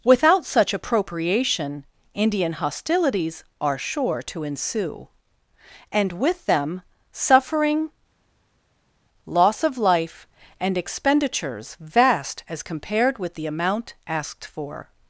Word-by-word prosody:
Without 310 Hz, +9 st, +7 dB
such -, -, +3 dB
appropriation 175 Hz, -, -1 dB, 0.3 s
Indian 205 Hz, -5 st, +1 dB
hostilities 180 Hz, -, -1 dB, 0.2 s
are 145 Hz, -2 st, 0 dB
sure 270 Hz, -, -2 dB
to 165 Hz, -4 st, -7 dB
ensue, 150 Hz, +9 st, -4 dB, 0.8 s
and 200 Hz, -3 st, +1 dB
with 325 Hz, -, -1 dB
them 155 Hz, +5 st, +1 dB, 0.3 s
suffering, 300 Hz, +4 st, +3 dB, 1.3 s
loss 185 Hz, -, +4 dB
of 310 Hz, -5 st, 0 dB
life, 175 Hz, -6 st, +1 dB, 0.3 s
and 185 Hz, +1 st, -1 dB
expenditures 180 Hz, -, -1 dB
vast 235 Hz, +11 st, +3 dB
as 165 Hz, -1 st, -6 dB
compared 215 Hz, -, 0 dB
with 175 Hz, -3 st, -6 dB
the 160 Hz, -1 st, -7 dB
amount 180 Hz, +9 st, -2 dB
asked 160 Hz, -2 st, -5 dB
for. 150 Hz, -1 st, -10 dB
190 Hz, 105 wpm, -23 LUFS, 160-260 Hz, 1.3 s, Without